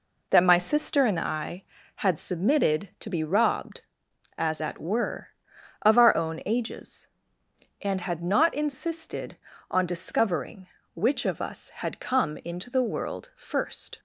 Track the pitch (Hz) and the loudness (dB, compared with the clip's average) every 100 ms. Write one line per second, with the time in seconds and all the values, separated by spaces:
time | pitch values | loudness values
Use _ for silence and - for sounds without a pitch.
0 | _ _ _ 190 180 175 - 302 - 285 | _ _ _ 4 6 4 4 0 2 2
1 | 254 175 - 156 160 175 _ _ _ - | 2 2 -2 -4 -6 -8 _ _ _ -2
2 | 202 165 - 165 196 294 175 156 190 _ | 0 0 -2 0 2 4 4 2 -4 _
3 | 190 160 156 196 220 95 - - _ _ | -4 -2 0 2 2 0 -8 -16 _ _
4 | _ _ _ - 160 160 156 - 160 226 | _ _ _ -4 -2 -2 -4 -6 -4 -2
5 | 185 - - _ _ - - _ 214 220 | -2 -6 -12 _ _ -20 -20 _ 4 8
6 | 240 - 160 160 - 240 220 - - - | 6 6 -2 -4 -2 -2 -2 -8 -8 -10
7 | - _ _ _ _ _ _ _ 202 190 | -10 _ _ _ _ _ _ _ -2 -2
8 | 185 170 175 208 320 285 302 - 339 311 | -2 -2 2 4 2 2 -2 0 -2 -4
9 | - 135 123 - - - _ 185 180 180 | -6 -6 -8 -12 -20 -20 _ -2 0 -4
10 | - 269 220 160 120 196 185 _ _ - | -2 0 2 0 -4 -12 -18 _ _ 0
11 | 214 285 202 - - - - - 170 - | 0 2 -2 -2 -6 -8 -14 -6 -6 -6
12 | - 254 160 151 175 170 214 262 240 151 | -2 0 0 -4 -6 -6 -2 0 0 -2
13 | 80 92 - _ - 277 - - - - | -4 -6 -10 _ -4 -2 -2 -8 -12 -14